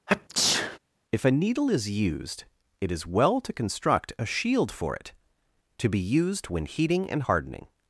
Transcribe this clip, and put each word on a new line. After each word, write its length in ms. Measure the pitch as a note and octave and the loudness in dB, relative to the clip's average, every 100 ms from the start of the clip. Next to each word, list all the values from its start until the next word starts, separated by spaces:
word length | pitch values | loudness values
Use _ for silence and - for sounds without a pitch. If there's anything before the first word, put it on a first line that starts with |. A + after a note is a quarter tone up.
| - - - - - - - - _ _ _ | 0 -2 0 0 2 0 -2 -10 _ _ _
If 140 | A2 | 2
a 80 | C3+ | 4
needle 380 | C3+ G3+ B3 C#4+ | 4 2 2 2
is 180 | D#3 G#2 | 0 0
used, 560 | G2+ G2+ C#2+ - - - _ _ _ | 2 2 0 -8 -12 -16 _ _ _
it 100 | F#2 | -4
is 140 | E2+ E2 | -4 0
well 340 | F#2 D3 B3+ | 2 4 2
to 120 | - | -4
construct 580 | - G#2+ - D#3+ A#2 - - | -4 -4 -2 2 0 0 -8
a 80 | A2+ | -4
shield 440 | - A#3 B3+ C3 | -2 0 0 0
for 240 | - D#2+ | -2 -6
it, 200 | A1+ - - _ _ _ _ _ - | -6 -12 -20 _ _ _ _ _ -4
to 100 | A2+ | 0
be 120 | G2+ | 0
used 500 | F#2 C#3+ F3 G3 - | 2 2 0 -4 -4
when 160 | F2 D2+ | -4 -4
heating 440 | - D#3+ F3+ F#3+ | -2 0 0 0
and 120 | D3 | -2
hardening. 480 | C3 F2 C2 B1+ - _ | 2 0 0 -12 -16 _